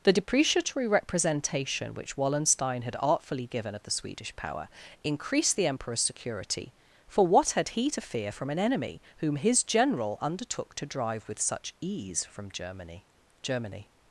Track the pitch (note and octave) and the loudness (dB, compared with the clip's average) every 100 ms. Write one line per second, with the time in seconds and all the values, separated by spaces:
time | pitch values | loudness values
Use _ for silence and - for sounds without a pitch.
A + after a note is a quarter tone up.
0 | - F#3+ - B3+ D#4 F4+ - C#4+ A#3+ G3+ | 6 4 4 4 4 2 0 -2 4 2
1 | - F3+ E3+ D3 - C#3+ C3+ - A2+ A2 | 4 0 2 2 0 -2 -2 -4 -6 -8
2 | - - C#3 D3 D#3 - C3 B2+ A#2+ - | -8 -2 0 2 2 2 2 -2 -4 -2
3 | C#3+ E3 - C#3 A#2+ A#2+ G#2+ G#2 - - | 2 2 0 -6 -4 -4 -4 -8 -4 -6
4 | G2 F#2+ - - D#2 D2+ D2+ - - - | -4 -10 -12 -8 -6 -6 -8 -16 -20 -6
5 | D3+ D3 - C#4+ E4 - E3 C3+ - A#2 | -2 -2 2 2 2 2 2 0 -4 0
6 | - - B2 G#2+ - - - _ _ _ | 0 -2 -6 -6 -4 -6 -6 _ _ _
7 | - - F3+ G#3+ D4+ - D#3 - C4+ - | -2 4 6 6 6 0 0 0 0 -2
8 | - A#2 G2+ - C3+ D#3 G#3+ B3+ A#2 E2 | -6 -4 -4 -6 -4 0 2 0 -2 -8
9 | - - D#3 C#3+ F#3+ B3 - G#3+ C4+ E3+ | -18 -4 -2 2 4 2 4 4 4 2
10 | G#2+ G#2+ D3 F3+ A#3+ - - - D3 C#3 | -2 -2 -4 -4 -6 -6 -6 -8 -8 -4
11 | A2+ A2 - G#2+ - - - _ E3+ G3+ | -2 -4 -6 -2 -2 -2 -8 _ -6 -4
12 | F#2+ E2 - - G2+ - F2+ F#2+ E2+ F2 | -4 -4 -4 -10 -10 -8 -8 -10 -12 -14
13 | _ _ _ _ - B2+ A2 G2 G2+ _ | _ _ _ _ -4 -2 -4 -10 -16 _
14 | _ | _